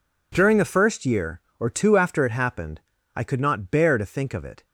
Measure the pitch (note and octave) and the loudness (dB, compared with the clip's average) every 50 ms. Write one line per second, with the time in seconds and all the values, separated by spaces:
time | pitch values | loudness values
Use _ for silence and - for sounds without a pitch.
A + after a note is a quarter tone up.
0 | _ _ _ _ _ _ - D#3+ F#3 G#3 A3 G#3+ E3 - - F#3 G3+ A3+ - - | _ _ _ _ _ _ 0 2 4 4 4 4 2 2 2 2 2 2 0 -2
1 | - C3 A#2 G2+ E2 D#2+ D#2+ - _ _ _ _ A2+ A#2+ _ - - G#3+ G#3+ F#3+ | -2 0 0 0 -2 -4 -8 -14 _ _ _ _ -6 -4 _ 0 2 4 4 4
2 | F3+ F3 - E3 C#3 A#2+ A2 B2+ B2+ B2 _ - E2 D#2 D#2 - _ _ _ _ | 2 0 0 -2 -2 0 0 -2 -4 -4 _ -6 -10 -10 -10 -14 _ _ _ _
3 | _ _ _ - A#2+ - C#3 B2 C3 D3 C#3 G#2+ G2+ - - D3 E3 E3 C#3 G#2+ | _ _ _ -8 -4 -4 -4 -2 0 -2 -2 -4 -4 -2 0 2 2 2 2 0
4 | G#2 - - C#3 C3+ C3 - F#2 C#2 B1+ - - _ _ | -2 -4 -6 -8 -6 -6 -6 -10 -10 -10 -18 -18 _ _